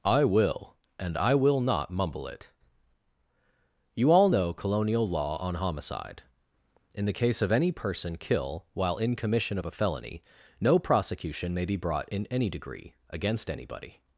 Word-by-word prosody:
"I - - +5
will, - - +2 0.2
and 85 -4 -5
I 135 +3 +4
will 140 -1 +4
not 125 -7 0
mumble 90 -4 -3
it. - - -14 1.4
You 130 +7 +4
all 190 +3 +8
know 90 - +2
colonial 110 +4 0
law 90 -4 -2
on 90 -1 -4
homicide. 85 -4 -5 0.7
In 100 - -4
the 100 - 0
case 120 -2 +1
of - - +1
any 170 +10 +4
person 90 - -4
kill 70 -4 -3
while 90 -2 -1
in 115 +2 0
commission 110 -3 -1
of 90 -2 -4
a - - -5
felony, - - -4 0.4
no - - +6
prosecution 90 0 -1
may 90 0 -2
be 100 +1 -1
brought 85 -4 -3
in 100 0 -4
any 125 -4 0
degree, 85 -5 -11 0.2
against 110 +2 -2
anybody. - - -10
100 Hz, 160 wpm, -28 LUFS, 90-120 Hz, 1.4 s, all